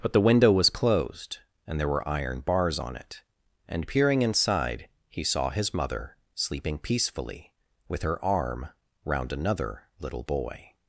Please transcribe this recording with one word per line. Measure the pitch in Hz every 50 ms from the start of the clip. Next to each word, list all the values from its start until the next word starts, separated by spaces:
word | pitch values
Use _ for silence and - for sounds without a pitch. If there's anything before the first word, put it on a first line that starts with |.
But | - 113 -
the | 107
window | 101 113 117 120 123 113
was | 98 95 90 -
closed, | - - - 120 110 87 67 - - - - - - - _ _ _ _ _
and | - 80 76
there | 76
were | 73 71 71 - 76
iron | 76 73 69 64 65 65
bars | 65 - 90 92 90 85 73
on | 76 65 60 62
it, | 58 - _ - - _ _ _ _ _ _ _ _ _
and | - - 82 80
peering | - - 139 139 143 139 135
inside | 123 113 107 - - 113 101 82 65 60 58 58 - _ _ _ _ _
he | - - 76
saw | - - 71 67 65
his | 67 104 104 - -
mother | 87 71 65 64 55 - - - _ _ _ _
sleeping | - - - 76 71 - 82 76
peacefully | 76 - - 120 120 - - - - 64 57 50 - - _ _ _ _ _ _ _ _ _
with | 90 85 -
her | 80 85 - -
arm | 95 98 90 67 62 60 60 65 71 _ _ _ _ _ _ _
round | 76 71 67 64 64 69
another | 67 80 98 110 71 67 53 52 - _ _ _ _
little | 78 65 - 60
boy. | 62 - 73 67 62 58 - - - - _ _ _